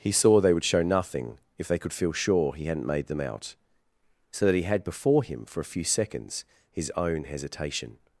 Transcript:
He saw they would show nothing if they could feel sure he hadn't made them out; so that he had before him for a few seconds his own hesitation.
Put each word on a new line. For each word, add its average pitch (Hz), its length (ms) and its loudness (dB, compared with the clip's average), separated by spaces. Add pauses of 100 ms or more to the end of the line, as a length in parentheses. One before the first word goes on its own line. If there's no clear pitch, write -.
He 107 100 0
saw 107 300 8
they 95 120 6
would 82 100 2
show 90 180 2
nothing 85 560 -2 (220)
if 85 80 -8
they 87 100 0
could 85 160 -6
feel 87 180 -2
sure 80 440 0
he 76 100 -8
hadn't 78 220 -2
made 73 180 -2
them 73 160 -6
out; 57 340 -10 (760)
so - 160 2
that 92 80 6
he 90 80 2
had 98 200 0
before 139 380 2
him 60 240 -10
for - 140 -10
a 76 120 -10
few 85 120 -4
seconds - 600 -4 (280)
his 80 260 -6
own 82 280 -2
hesitation. 71 760 -8 (200)